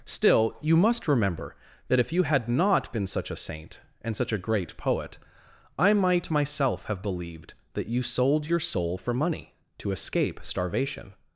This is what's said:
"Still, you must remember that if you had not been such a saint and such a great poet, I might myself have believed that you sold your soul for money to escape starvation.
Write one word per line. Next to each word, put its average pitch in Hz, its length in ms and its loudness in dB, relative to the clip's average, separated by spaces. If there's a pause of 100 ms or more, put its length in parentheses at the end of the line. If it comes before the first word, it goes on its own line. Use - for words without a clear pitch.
"Still, 117 560 4
you 156 140 4
must 208 320 4
remember 95 480 2 (320)
that 127 120 4
if 120 140 0
you 180 100 4
had 135 240 0
not 151 460 2
been 101 140 0
such - 240 -2
a 85 40 -2
saint - 460 -8 (200)
and 110 140 -4
such - 180 -2
a 107 40 -2
great 98 400 -2
poet, 90 400 -4 (600)
I 208 160 4
might 180 380 2
myself 139 540 0
have 98 160 -4
believed 87 520 -6 (200)
that - 140 -4
you 120 140 0
sold 143 460 0
your 170 120 0
soul 87 380 -2
for 120 160 -4
money 131 420 -2 (220)
to 101 140 -2
escape 101 520 -2
starvation. 101 720 -4 (220)